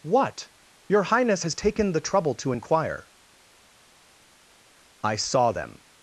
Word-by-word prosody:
"What! -, -, 0 dB, 0.4 s
your 205 Hz, +1 st, +5 dB
highness 220 Hz, -3 st, +2 dB
has 165 Hz, -4 st, -2 dB
taken 210 Hz, 0 st, 0 dB
the 160 Hz, -, 0 dB
trouble 195 Hz, +6 st, 0 dB
to 135 Hz, -, -3 dB
inquire?" 155 Hz, +6 st, -2 dB, 1.9 s
"I 110 Hz, 0 st, -1 dB
saw 115 Hz, +2 st, +2 dB
them." -, -, -10 dB
165 Hz, 120 wpm, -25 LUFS, 125-205 Hz, 1.9 s, your